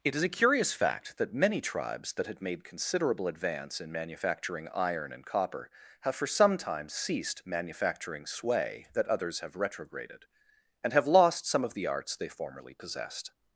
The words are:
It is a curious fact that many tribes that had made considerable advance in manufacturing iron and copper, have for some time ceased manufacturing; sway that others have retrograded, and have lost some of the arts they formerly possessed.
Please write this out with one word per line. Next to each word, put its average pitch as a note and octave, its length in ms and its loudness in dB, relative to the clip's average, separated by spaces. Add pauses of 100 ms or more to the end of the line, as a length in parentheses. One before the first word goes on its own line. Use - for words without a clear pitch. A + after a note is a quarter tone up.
It C#3 120 0
is D3+ 80 2
a F3+ 60 0
curious A#3+ 440 4
fact - 440 0
that - 140 0
many F3 300 2
tribes - 520 -4
that F#2 120 0
had G#2+ 160 -8
made F2+ 220 -4
considerable A2 640 0
advance D#2 520 -4
in D#2+ 120 -8
manufacturing E2 840 -4
iron E2+ 400 0
and C2 100 -16
copper, F2+ 460 -2 (320)
have C3 140 -2
for D3 100 -2
some G3+ 320 6
time D2+ 320 -4
ceased - 560 -4
manufacturing; E2+ 800 -4
sway D2+ 680 -2
that A2 140 0
others F#2 340 -2
have D#2+ 140 -12
retrograded, D#2 680 -6 (580)
and A#2 80 -2
have C#3 140 6
lost E3+ 400 8
some C3+ 180 2
of A#2 120 -4
the F#2+ 100 -2
arts C#2+ 300 -2
they E2+ 120 -4
formerly C2+ 460 -10
possessed. - 560 -8 (260)